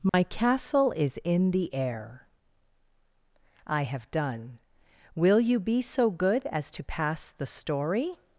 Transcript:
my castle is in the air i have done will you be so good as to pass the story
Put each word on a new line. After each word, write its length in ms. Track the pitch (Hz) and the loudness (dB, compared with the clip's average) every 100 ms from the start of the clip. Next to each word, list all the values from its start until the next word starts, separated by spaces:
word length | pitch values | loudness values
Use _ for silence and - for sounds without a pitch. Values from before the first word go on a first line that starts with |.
my 200 | 190 180 | 2 2
castle 680 | 180 - 240 262 - 277 269 | 0 0 2 0 0 2 2
is 260 | - 143 - | 2 -2 -2
in 280 | 175 175 185 | 0 2 2
the 200 | 180 180 | 2 -2
air 500 | 135 131 113 107 123 _ _ _ _ _ _ _ _ _ _ _ _ _ _ - | -4 -4 -6 -12 -16 _ _ _ _ _ _ _ _ _ _ _ _ _ _ -6
i 140 | 151 | -4
have 280 | 131 131 - | -2 -6 -4
done 480 | 160 143 117 117 120 _ _ _ _ - | -2 -2 -6 -12 -16 _ _ _ _ -12
will 280 | - 175 208 | 2 4 6
you 180 | 233 240 | 4 2
be 220 | 185 240 | 2 0
so 280 | 240 - 233 | 0 2 2
good 360 | 170 185 240 - | 2 2 2 0
as 260 | 156 147 | -4 -4
to 120 | - | -8
pass 500 | - - 151 160 - | -8 -2 -2 -2 -8
the 120 | - 139 | -10 -10
story 720 | - - 143 147 208 330 349 _ | -8 -4 -2 0 0 -2 -8 _